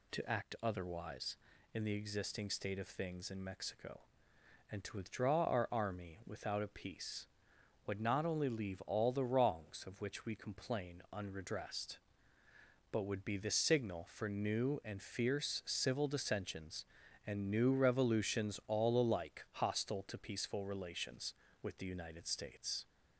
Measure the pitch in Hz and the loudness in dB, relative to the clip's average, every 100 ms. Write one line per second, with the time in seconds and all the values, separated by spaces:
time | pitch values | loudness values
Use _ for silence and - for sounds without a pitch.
0 | _ - - 107 - - 117 98 90 85 | _ -6 0 -2 -2 -2 -2 0 -2 -4
1 | 82 67 - - - - _ 113 107 104 | -6 -6 -8 -8 -18 -20 _ -2 0 0
2 | 104 101 98 - 101 - 98 98 95 - | 0 -2 -2 -4 -2 -2 -2 -2 -4 -4
3 | 92 90 87 95 95 95 - - - - | -4 -4 -6 -4 -6 -6 -8 -8 -12 -12
4 | - _ - - - - - 104 - 101 | -16 _ -20 -20 -20 -20 -10 -8 -6 -8
5 | 90 - 127 160 170 123 - 117 104 90 | -6 0 4 4 4 4 4 2 0 -2
6 | 87 80 - 104 110 104 104 - 98 - | -8 -12 -12 -6 0 0 0 -4 -8 -8
7 | - - - _ _ - - _ - 104 | -8 -8 -12 _ _ -20 -20 _ -6 0
8 | 113 135 165 156 143 113 101 92 - 104 | 4 4 2 2 2 2 -2 -2 0 4
9 | 117 131 127 131 120 85 80 - - 95 | 4 4 4 6 6 4 -8 -12 -12 -6
10 | 101 - 117 107 - 101 - 113 90 87 | -6 -4 -6 -4 -6 -10 -4 -4 -4 -12
11 | - 104 101 98 90 101 82 - - - | -10 -6 -4 -6 -4 -4 -4 -8 -8 -14
12 | _ _ - - - - - - _ 113 | _ _ -20 -20 -20 -20 -20 -20 _ -4
13 | 98 98 101 101 104 - - 156 113 85 | -2 -2 -2 -2 0 0 4 2 2 -6
14 | 85 - 107 101 104 110 131 143 110 101 | -8 -6 -2 0 2 2 2 -2 -4 -8
15 | - - 120 143 - - - - 139 131 | -6 0 2 2 -2 -4 -4 0 2 2
16 | 147 139 - 104 92 82 78 - - - | 0 0 0 0 0 -8 -8 -10 -12 -20
17 | - - - 104 98 107 123 135 131 123 | -20 -12 -4 0 2 6 6 8 6 6
18 | 127 110 104 - 104 98 - 107 117 120 | 6 4 4 0 0 -4 0 4 6 6
19 | 120 98 80 - - - 107 - - 101 | 6 4 0 -12 -16 0 0 0 -2 -4
20 | - - - 98 - 104 98 98 90 87 | -4 -10 -6 -6 -4 -4 -4 -4 -6 -6
21 | - - - - - _ 104 - 95 90 | -8 -6 -10 -10 -20 _ -8 -4 -4 -4
22 | 82 80 - - 69 - - - - _ | -6 -8 -6 -4 -6 -6 -6 -6 -8 _
23 | _ | _